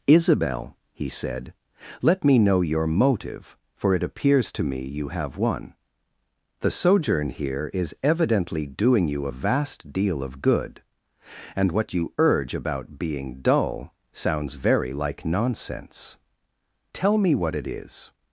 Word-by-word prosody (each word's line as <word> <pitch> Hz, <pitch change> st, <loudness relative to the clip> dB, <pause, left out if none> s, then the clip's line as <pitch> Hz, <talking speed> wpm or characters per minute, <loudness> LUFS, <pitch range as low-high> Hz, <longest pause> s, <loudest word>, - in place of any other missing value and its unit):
"Isabel," 155 Hz, -, +4 dB, 0.2 s
he -, -, -5 dB
said, 65 Hz, 0 st, -5 dB, 0.5 s
"let 180 Hz, 0 st, +3 dB
me 135 Hz, -3 st, +7 dB
know 100 Hz, -4 st, +5 dB
your 80 Hz, -1 st, 0 dB
motive, 115 Hz, +9 st, 0 dB, 0.2 s
for 95 Hz, -, +1 dB
it 90 Hz, -, +1 dB
appears 140 Hz, -5 st, +2 dB
to -, -, -2 dB
me 65 Hz, -3 st, -3 dB
you 70 Hz, +2 st, -5 dB
have -, -, -5 dB
one. -, -, -2 dB, 0.9 s
The -, -, +2 dB
sojourn 165 Hz, -, +3 dB
here 70 Hz, +3 st, -4 dB
is 90 Hz, -4 st, -3 dB
evidently 115 Hz, -, +1 dB
doing 100 Hz, -, +2 dB
you 70 Hz, -1 st, -3 dB
a 70 Hz, -, -3 dB
vast 125 Hz, -, -2 dB
deal 95 Hz, -8 st, 0 dB
of 65 Hz, 0 st, -8 dB
good, -, -, 0 dB, 0.7 s
and 95 Hz, -3 st, +2 dB
what 110 Hz, +2 st, -1 dB
you 85 Hz, -2 st, -2 dB
urge 70 Hz, -3 st, +3 dB
about -, -, -5 dB
'being 70 Hz, -5 st, -5 dB
dull,' -, -, +1 dB, 0.2 s
sounds 75 Hz, -2 st, -2 dB
very 65 Hz, -1 st, +1 dB
like 75 Hz, +1 st, -5 dB
nonsense. 105 Hz, +9 st, -3 dB, 0.8 s
Tell 205 Hz, +3 st, +2 dB
me 185 Hz, -7 st, +4 dB
what 80 Hz, -3 st, -1 dB
it -, -, -5 dB
is." -, -, -9 dB
85 Hz, 145 wpm, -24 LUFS, -, 0.9 s, me